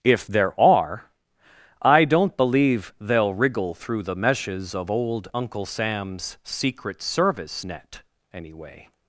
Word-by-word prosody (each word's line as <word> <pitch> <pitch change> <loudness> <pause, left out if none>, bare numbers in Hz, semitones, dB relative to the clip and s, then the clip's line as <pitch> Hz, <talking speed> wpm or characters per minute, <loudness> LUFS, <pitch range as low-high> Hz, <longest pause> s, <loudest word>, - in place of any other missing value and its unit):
If 125 -3 +4
there 100 -2 0
are, - - +4 0.7
I 155 +2 +7
don't 165 +5 +2
believe 130 -5 +2
they'll 105 -2 +1
wriggle 110 -6 -1
through 110 -3 -6
the 95 0 -6
meshes 95 -4 -2
of 90 -1 -6
old 115 -3 -3
Uncle 115 -5 -6
Sam's 100 -4 -5
Secret 130 -2 -5
Service - - -1
net, - - -13 0.3
anyway." 80 -3 -16
110 Hz, 125 wpm, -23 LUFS, 95-125 Hz, 0.7 s, I